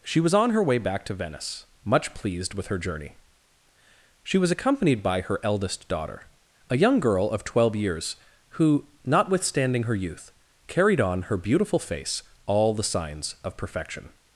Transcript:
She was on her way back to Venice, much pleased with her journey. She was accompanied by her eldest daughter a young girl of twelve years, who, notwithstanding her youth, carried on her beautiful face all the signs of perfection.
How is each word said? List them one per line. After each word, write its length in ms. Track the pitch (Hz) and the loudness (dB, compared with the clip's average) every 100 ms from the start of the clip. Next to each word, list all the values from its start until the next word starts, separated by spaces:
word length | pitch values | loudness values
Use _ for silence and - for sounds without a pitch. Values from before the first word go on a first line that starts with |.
She 160 | - 160 | 0 2
was 140 | 165 | 4
on 160 | 202 233 | 4 4
her 120 | 220 | 2
way 140 | 170 123 | 2 2
back 280 | 98 98 | 0 -4
to 80 | - | -6
Venice, 540 | 95 85 73 - - - _ | -8 -8 -8 -10 -12 -16 _
much 300 | - 139 - | 0 0 0
pleased 400 | - 107 87 90 | -6 -4 -4 -6
with 140 | 101 - | -6 -4
her 100 | 95 | -4
journey. 400 | 90 78 73 - _ _ _ _ _ _ _ _ _ _ | -4 -8 -12 -18 _ _ _ _ _ _ _ _ _ _
She 140 | - 190 | -2 2
was 140 | 175 | 2
accompanied 500 | 175 262 277 170 117 | 2 0 2 2 2
by 200 | 98 92 | 0 -2
her 180 | - 98 | -2 -2
eldest 440 | 107 104 95 - - | 0 0 -2 -6 -6
daughter 380 | 85 78 - - _ _ _ _ | -6 -4 -12 -18 _ _ _ _
a 80 | 127 | 2
young 240 | 214 269 | 4 4
girl 280 | 127 92 104 | 4 2 2
of 140 | 107 | -2
twelve 320 | - 120 117 | 0 2 2
years, 400 | 104 101 82 - - - _ _ | 2 -2 -2 -6 -10 -18 _ _
who, 320 | - 156 147 - _ | 0 2 2 -2 _
notwithstanding 760 | 127 160 185 185 - 147 131 123 | 0 2 2 0 0 0 0 0
her 100 | 117 | -2
youth, 380 | 107 92 - - _ _ _ - | -2 -4 -8 -18 _ _ _ -4
carried 340 | - 202 175 | 2 4 4
on 220 | 95 92 | 2 0
her 120 | 90 | -2
beautiful 440 | 98 95 156 208 170 | -4 2 0 2 -2
face 440 | - 78 - - - - | -2 -8 -6 -8 -10 -14
all 280 | - 104 110 | -2 2 2
the 80 | 110 | 2
signs 540 | - 95 78 76 - - | -2 -2 -4 -8 -10 -8
of 140 | - - | -10 -8
perfection. 560 | - - - - - _ _ | -8 -8 -8 -12 -14 _ _